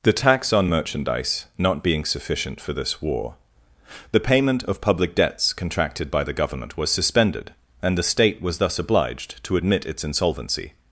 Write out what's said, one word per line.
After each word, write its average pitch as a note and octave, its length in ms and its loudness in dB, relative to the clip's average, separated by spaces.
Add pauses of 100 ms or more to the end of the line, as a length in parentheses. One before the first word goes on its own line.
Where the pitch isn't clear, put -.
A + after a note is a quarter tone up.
The A2 100 6
tax C3 380 2
on F#2+ 200 4
merchandise C#2 760 -2 (120)
not F2+ 260 0
being D#2 220 0
sufficient - 560 -4
for D2+ 100 -8
this - 300 -4
war, A#1+ 340 -4 (760)
the A2 80 4
payment C3+ 440 2
of - 180 -4
public F2+ 320 2
debts - 380 0
contracted D#2+ 580 -4
by D2 140 0
the C#2+ 80 -4
government C#2 460 -4
was D#2 140 -2
suspended, F#2+ 600 0 (300)
and F2+ 160 0
the F2 60 0
State G#2+ 380 2
was F2 180 -4
thus F#2 200 0
obliged D2+ 640 -2
to F#2 140 0
admit F2+ 300 2
its - 180 -6
insolvency. D2+ 720 -2 (180)